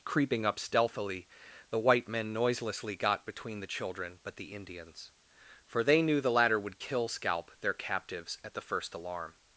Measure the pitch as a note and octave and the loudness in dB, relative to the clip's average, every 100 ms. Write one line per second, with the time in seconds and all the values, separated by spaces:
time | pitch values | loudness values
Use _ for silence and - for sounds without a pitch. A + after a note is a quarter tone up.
0 | - D#3 C3+ A#2 G#2+ - - A#2 A#2 - | 0 0 2 2 0 0 0 2 2 0
1 | G2+ F#2 - - - - - A2+ A#2 B2 | -4 -6 -10 -20 -20 -20 -4 2 4 4
2 | A#2+ A2+ A2 A2 A#2+ A#2+ A2+ - A2 F#2+ | 2 -4 -2 2 2 2 -2 -4 -6 0
3 | G#2+ G2+ - - A#2+ G#2+ G2 - G#2 F#2 | 0 0 -2 -10 -8 -8 -6 -4 -6 -6
4 | F2 F2+ G2+ - E2+ G2+ F#2 F2 E2 - | -8 -8 -12 -12 -12 -10 -10 -12 -14 -16
5 | - _ _ _ - - _ A#2+ A#2 D#3 | -20 _ _ _ -20 -20 _ 2 6 6
6 | D#3+ D3 B2+ A#2+ A#2 A2 G2+ F#2+ - C3 | 6 4 4 6 6 4 0 -8 -4 -2
7 | A#2 - G2 E2+ - - G#2 F#2 - G2 | -2 -2 -2 -2 -4 -4 -2 -2 -2 -4
8 | - F2 E2+ - G#2+ A2+ - F#2 - F2 | -4 -10 -10 -12 -10 -10 -6 -6 -4 -8
9 | F2 F2 D#2+ - _ | -8 -8 -8 -14 _